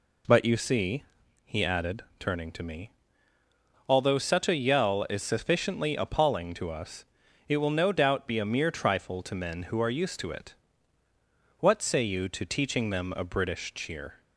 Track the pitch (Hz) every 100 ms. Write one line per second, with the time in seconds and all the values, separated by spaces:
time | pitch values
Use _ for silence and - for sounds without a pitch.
0 | _ _ - 120 117 117 - 127 92 131
1 | - _ _ _ _ 107 87 90 85 104
2 | - _ - 87 82 - 85 80 101 _
3 | _ _ _ _ _ _ _ _ - 135
4 | 135 139 - 180 - 165 123 139 107 98
5 | - 101 - 110 - 170 - 165 151 143
6 | 98 - 156 101 85 82 87 78 78 -
7 | - _ _ _ - 147 147 151 185 180
8 | 139 139 - 113 104 123 160 - 110 95
9 | - 92 - 95 87 85 87 113 117 131
10 | 185 - 85 - - - _ _ _ _
11 | _ _ _ _ _ _ 170 214 - 147
12 | 113 95 92 - 95 - 139 131 113 95
13 | 90 90 92 101 90 87 - - - 78
14 | 69 - _